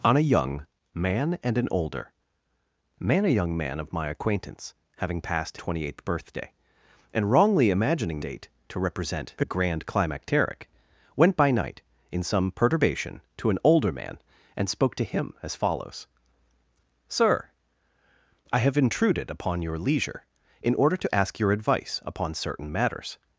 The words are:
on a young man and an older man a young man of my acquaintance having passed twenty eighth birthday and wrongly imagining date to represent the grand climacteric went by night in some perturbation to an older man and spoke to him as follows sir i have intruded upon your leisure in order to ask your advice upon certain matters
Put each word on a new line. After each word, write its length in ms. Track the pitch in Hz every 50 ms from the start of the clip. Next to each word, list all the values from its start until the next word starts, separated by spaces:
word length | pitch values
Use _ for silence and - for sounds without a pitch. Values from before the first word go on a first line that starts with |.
| -
on 140 | 117 123
a 120 | 143 156 151
young 360 | 120 85 64 67 69 71 71 _ _ _ _ _ _
man 420 | 85 87 92 92 113 139 160 175 - -
and 160 | 127 110 120
an 80 | 120 -
older 420 | - 92 80 151 - 62 - - _ _ _ _ _ _ _ _ _ _ _ _ _ _ _ _ _ _
man 240 | - 101 135 190 208
a 120 | 196 131
young 200 | 104 87 85 82
man 240 | 82 76 67 67 78
of 140 | 78 - -
my 160 | 82 78 76
acquaintance 640 | 76 _ - 110 104 95 - - - - - - _ _ _ _ _
having 240 | - 95 85 87 85
passed 360 | - - 85 80 80 - -
twenty 300 | - - - 85 82 76
eighth 200 | 71 69 - _
birthday 480 | - 87 80 - - - - - - _ _ _ _ _ _ _ _ _ _ _ _
and 180 | - 110 104 101
wrongly 400 | 117 147 196 220 208 170 127 104
imagining 520 | 92 95 110 131 165 151 117 82 80 76
date 300 | 78 71 65 - - - _ _ _ _
to 100 | - 95
represent 540 | 92 90 _ - 87 - 85 80 67 - - -
the 60 | -
grand 400 | - - 92 92 90 82 78 -
climacteric 840 | - - 104 90 78 73 71 _ - 147 151 104 - - _ - _ _ _ _ _ _ _ _ _ _
went 180 | - 160 196 185
by 160 | - 147 143
night 300 | 131 110 76 - - - _ _ _ _ _ _
in 120 | - 87
some 280 | 90 - - 95 92 95
perturbation 680 | - - 120 123 156 156 139 87 73 - - - 50 - _ _ _ -
to 100 | - 110
an 80 | 98 -
older 280 | - 143 165 160 113 92
man 280 | 69 64 50 50 - - _ _ _ _ _ _ _
and 140 | - 101 -
spoke 260 | - _ 135 123 -
to 80 | - 117
him 280 | - - 185 147 - - _
as 140 | - 78 -
follows 520 | - - 95 82 62 50 - - - - _ _ _ _ _ _ _ _ _ _ _ _ _ _ _ _ _ _ _ _ _
sir 400 | - - 233 214 160 - - _ _ _ _ _ _ _ _ _ _ _ _ _ _ _ _ _ _ _ _ _
i 60 | - 120
have 180 | 113 139 131
intruded 540 | 147 135 117 - - - 226 170 87 65 -
upon 320 | 76 - - 95 87 87
your 160 | 82 82 80 80
leisure 480 | 87 127 156 127 - - - - _ _ _ _ _ _ _ _
in 140 | - 120 120
order 220 | - 131 156 180
to 180 | 175 - - -
ask 240 | 101 98 - - -
your 140 | 110 98
advice 500 | 101 107 110 - 131 - - - - - -
upon 300 | - - - 92 80 82
certain 360 | - - 78 - - 76 76
matters 460 | 76 95 120 120 - - - - - _ _ _ _